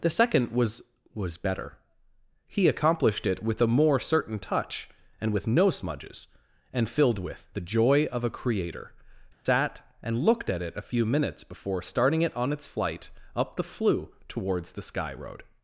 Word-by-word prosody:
The 170 - +3
second 225 - +4
was 120 0 +1 0.2
was 90 -6 -4
better. 95 +2 -4 0.7
He 195 -3 +2
accomplished 155 -9 +3
it 95 +3 0
with 115 0 -1
a 120 - +6
more 140 +3 +5
certain 110 -10 +1
touch 100 - -3 0.3
and 110 -1 -1
with 100 - -1
no 175 - +5
smudges, - - -3 0.4
and 120 -3 0
filled 120 -8 +3
with 90 - -9
the - - -5
joy 115 - +4
of 120 -1 -4
a 120 - +1
creator, 100 -9 -4 0.3
sat - - 0 0.2
and 115 +5 -2
looked 230 +3 +3
at 90 -2 -1
it 85 -1 -6
a - - -4
few 120 0 0
minutes 145 +6 0
before 95 -2 -5
starting 135 - +2
it 165 - +1
on 125 +4 0
its 145 -1 -3
flight - - -4 0.3
up - - -2
the - - -1
flue - - 0
towards 90 -3 -3
the - - -8
Sky - - -2
Road. - - -12
120 Hz, 175 wpm, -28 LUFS, 105-145 Hz, 0.7 s, a